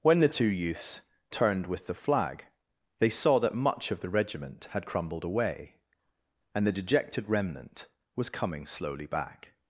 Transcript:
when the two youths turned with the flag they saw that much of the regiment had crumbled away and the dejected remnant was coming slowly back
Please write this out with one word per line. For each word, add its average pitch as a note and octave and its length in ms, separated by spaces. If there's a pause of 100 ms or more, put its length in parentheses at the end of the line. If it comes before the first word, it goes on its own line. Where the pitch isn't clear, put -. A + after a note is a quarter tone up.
when D#3+ 140
the D#3 120
two A#2+ 200
youths F2 540 (280)
turned G2 380
with F2+ 200
the A2 60
flag G2+ 520 (540)
they A2+ 100
saw C3+ 300
that A2+ 140
much C3 360
of F#2+ 100
the F#2 100
regiment F2+ 600
had - 160
crumbled E2+ 400
away F2+ 520 (760)
and G#2 120
the G2 120
dejected G2 520
remnant F#2 580 (260)
was B2 140
coming D#2 380
slowly D2 400
back - 480 (160)